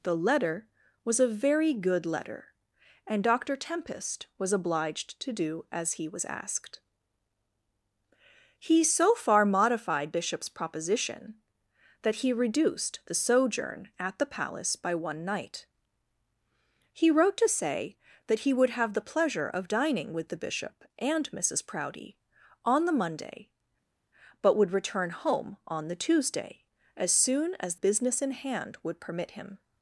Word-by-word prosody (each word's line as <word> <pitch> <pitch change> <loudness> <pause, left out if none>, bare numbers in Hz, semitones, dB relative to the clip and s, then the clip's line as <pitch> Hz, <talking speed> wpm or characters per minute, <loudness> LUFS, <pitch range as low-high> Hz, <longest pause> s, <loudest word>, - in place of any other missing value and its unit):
The 175 -2 0
letter 190 - +1 0.4
was 230 0 +3
a 255 - +7
very 290 +8 +2
good 185 - 0
letter, 165 -2 -6 0.5
and 210 -2 -1
Doctor 240 +4 +2
Tempest 335 +4 -6
was 190 +1 -1
obliged 165 -5 -2
to 260 - -5
do 165 -5 -4
as 165 -1 -1
he 160 - -7
was - - -4
asked. - - -6 1.8
He 325 0 +5
so 335 +7 +6
far 210 - +5
modified 200 -7 +2
bishop's 170 0 -3
proposition 200 +7 -3 0.7
that 220 -1 +1
he 255 +3 +1
reduced 245 +5 0
the - - -8
sojourn 240 -4 +2
at 185 +3 -4
the 290 - +1
palace 285 - -3
by 175 -1 -4
one 160 -1 -5
night. 205 +1 -6 1.3
He 330 -1 +5
wrote 330 +5 +5
to 455 -2 +5
say - - -1 0.3
that 220 -2 +1
he 275 +2 +2
would 255 -1 +4
have 230 -3 -1
the 215 - -3
pleasure 320 -3 0
of 180 0 -5
dining 260 - 0
with 165 0 -6
the - - -7
bishop - - -6
and 300 +3 -1
Missus - - +1
Proudie - - -9 0.5
on 270 +7 +4
the 355 - +1
Monday, 210 - -4 0.9
but - - +6
would 205 -3 +4
return 190 -2 -1
home 270 - -2
on 160 -1 -6
the 175 - -5
Tuesday, 300 - 0 0.3
as - - +1
soon 300 +7 +5
as 180 -2 -3
business 225 +8 +2
in 275 - 0
hand 260 -4 -6
would 165 0 -7
permit 175 0 -7
him. 200 -1 -14
220 Hz, 145 wpm, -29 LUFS, 180-275 Hz, 1.8 s, a